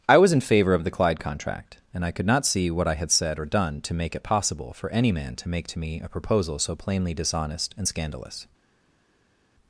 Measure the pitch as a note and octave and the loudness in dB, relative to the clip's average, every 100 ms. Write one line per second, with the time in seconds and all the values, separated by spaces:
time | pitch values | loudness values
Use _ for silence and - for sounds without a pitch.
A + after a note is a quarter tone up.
0 | - D3 G3 D3+ - G#2+ F#2 F2+ E2+ - | 8 8 8 4 4 4 6 4 0 2
1 | E2+ D#2+ D2+ D2+ - G1+ - - _ F2+ | 2 2 -6 -6 -8 -8 -14 -20 _ -6
2 | E2+ - F#2 C3+ - G2+ F2 E2 E2 D2+ | -4 -2 0 2 2 0 0 0 0 -2
3 | E2 - E2 D#2 D2+ G#2+ E2+ D2 - E2+ | 0 0 0 -4 -2 0 0 -4 -6 -4
4 | E2 - - G#2+ - D2 B1 - F#2+ A2 | -4 -6 -2 0 0 -6 -10 -10 -4 0
5 | B2 E2 C#2 B1 F2+ F2 - E2+ D#2+ D#2+ | 2 0 -6 -8 -4 -4 -6 -8 -6 -8
6 | - F2+ - A2 E2 D2 - E2 - G2 | -8 -10 0 0 0 -4 -6 -6 -4 -2
7 | F2+ D#2+ D#2+ E2 D2+ D#2+ - - F#2 - | -2 -2 -4 -2 -4 -6 -8 -6 -6 -4
8 | D#2 C2+ - - - _ _ _ _ _ | -6 -8 -12 -16 -18 _ _ _ _ _
9 | _ _ _ _ _ _ | _ _ _ _ _ _